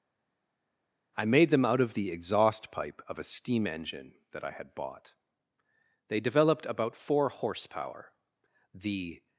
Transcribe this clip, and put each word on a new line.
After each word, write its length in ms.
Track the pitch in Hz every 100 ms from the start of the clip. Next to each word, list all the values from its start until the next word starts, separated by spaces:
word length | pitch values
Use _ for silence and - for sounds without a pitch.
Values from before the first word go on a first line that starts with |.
| _ _ _ _ _ _ _ _ _ _ _ -
I 80 |
made 260 | 107 135 165
them 140 | 143
out 160 | 123 127
of 140 | 120
the 160 | 117 98
exhaust 640 | 85 87 104 110 - -
pipe 280 | - 76 - -
of 120 | 82
a 60 |
steam 420 | 78 - - 120 101
engine 480 | 80 76 71 65 _ _
that 100 | -
I 80 | 71
had 240 | - 69
bought. 380 | - 67 65 - _ _ _ _ _ _ _ _ _ _
They 100 | 107
developed 480 | 113 143 156 156 -
about 300 | 117 113 -
four 320 | - 147 139
horsepower. 840 | - 113 - - - 65 - - _ _ _ _ _ _
The 520 | 95 104 98 87 76 _